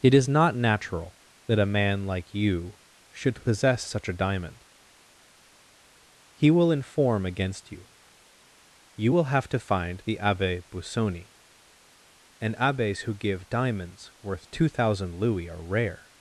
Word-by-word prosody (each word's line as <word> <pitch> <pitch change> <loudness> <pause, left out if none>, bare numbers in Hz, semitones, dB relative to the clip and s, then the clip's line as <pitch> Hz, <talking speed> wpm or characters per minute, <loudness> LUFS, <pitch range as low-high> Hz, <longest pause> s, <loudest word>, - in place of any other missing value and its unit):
It 130 0 +8
is 135 -2 +7
not 155 +3 +5
natural 115 -4 -1 0.3
that 110 -2 +3
a 100 - +5
man 100 -1 +1
like 95 -2 -6
you 95 -4 -1 0.3
should 130 -4 -3
possess 125 +2 +2
such 105 - -6
a - - -2
diamond. 95 -2 -4 1.7
He 150 - +6
will 170 +1 +6
inform 130 -7 +1
against 95 +1 -5
you. - - -16 1.1
You 110 +3 +2
will 170 -2 +4
have 135 -1 +1
to 130 - -1
find 95 -2 -2
the 110 -2 -3
Abbé 95 -3 0
Busoni; 90 -1 -4 1.1
and 110 0 -3
abbés 120 -6 +1
who 115 -2 -5
give 100 -2 -4
diamonds 110 -7 -3
worth 95 -6 -9
two 160 -1 +2
thousand 105 -9 -1
louis 95 -3 -1
are 85 0 -13
rare. 105 +6 -3
105 Hz, 140 wpm, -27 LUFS, 95-125 Hz, 1.7 s, It